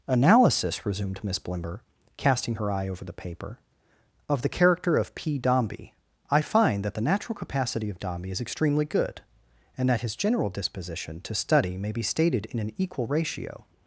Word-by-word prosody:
"'Analysis,'" 145 Hz, -, +5 dB
resumed 100 Hz, -1 st, -4 dB
Miss 95 Hz, -2 st, -1 dB
Blimber, 90 Hz, +3 st, -7 dB, 0.4 s
casting 125 Hz, -4 st, +2 dB
her 105 Hz, -2 st, -3 dB
eye 95 Hz, -1 st, -2 dB
over 95 Hz, 0 st, -7 dB
the 85 Hz, -, -10 dB
paper, 85 Hz, -1 st, -10 dB, 0.7 s
"'of 145 Hz, -4 st, 0 dB
the -, -, +2 dB
character 180 Hz, -1 st, +4 dB
of -, -, -1 dB
P. 150 Hz, -3 st, -3 dB
Dombey.' 125 Hz, -3 st, 0 dB, 0.4 s
I 150 Hz, +2 st, +5 dB
find 205 Hz, -, +3 dB
that 105 Hz, -1 st, -3 dB
the 110 Hz, -, -5 dB
natural 195 Hz, -, 0 dB
capacity 120 Hz, -, -3 dB
of 95 Hz, -3 st, -7 dB
Dombey 90 Hz, 0 st, -6 dB
is 95 Hz, -, -3 dB
extremely 150 Hz, +4 st, +1 dB
good; -, -, -2 dB, 0.6 s
and 130 Hz, 0 st, +2 dB
that 120 Hz, -1 st, +2 dB
his 115 Hz, -3 st, -3 dB
general 210 Hz, -, +1 dB
disposition 85 Hz, -3 st, -6 dB
to 110 Hz, -, -8 dB
study 95 Hz, -2 st, +2 dB
may 105 Hz, +2 st, -4 dB
be 115 Hz, +1 st, -4 dB
stated 125 Hz, -1 st, +1 dB
in 115 Hz, -, -4 dB
an 105 Hz, 0 st, -4 dB
equal 155 Hz, -11 st, -2 dB
ratio. 155 Hz, +2 st, -3 dB
115 Hz, 175 wpm, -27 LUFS, 95-150 Hz, 0.7 s, Analysis